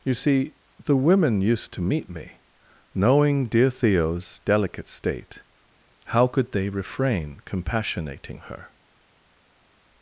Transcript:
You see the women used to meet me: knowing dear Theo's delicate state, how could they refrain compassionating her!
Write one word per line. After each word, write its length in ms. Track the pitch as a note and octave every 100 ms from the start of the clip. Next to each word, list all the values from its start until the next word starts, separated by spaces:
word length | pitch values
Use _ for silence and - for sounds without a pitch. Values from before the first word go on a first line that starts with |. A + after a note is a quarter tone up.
You 100 | C3
see 380 | B2 D3+ C3+ C#3+ _ _ -
the 120 | -
women 460 | C#3 C#3 G3 D3+ G#2
used 320 | G2 A#2 -
to 80 | -
meet 280 | F2+ D#3 -
me: 300 | E2+ B1+ - _ _ _ _ _
knowing 540 | F#2+ G#2 C#3+ D3 C#3+ A#2+
dear 220 | A2+ C3
Theo's 680 | - A2+ F#2 D#2+ F2 - -
delicate 480 | - G#2+ G2 - -
state, 560 | - F#2 C2 - - _ _ _ _ _ _
how 220 | - A#2 B2+
could 240 | C3+ B2
they 180 | G2+ G2
refrain 680 | G2 - - C3 G2+ D2+ C#2
compassionating 960 | - F#2+ - A2+ A2 - D#2 C#2 - -
her! 260 | - - - _ _ _ _ _ _ _ _ _ _ _ _ _